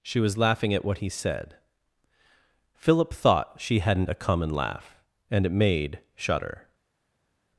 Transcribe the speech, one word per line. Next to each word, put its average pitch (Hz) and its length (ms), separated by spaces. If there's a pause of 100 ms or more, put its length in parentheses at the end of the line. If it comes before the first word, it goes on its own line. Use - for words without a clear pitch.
She - 180
was 104 180
laughing 110 360
at 98 100
what 101 140
he 98 120
said. 73 460 (1160)
Philip 165 400
thought - 480
she 113 180
hadn't 92 300
a 78 80
common 85 340
laugh, 67 540 (260)
and 98 160
it 85 60
made 90 480 (160)
shudder. - 540 (880)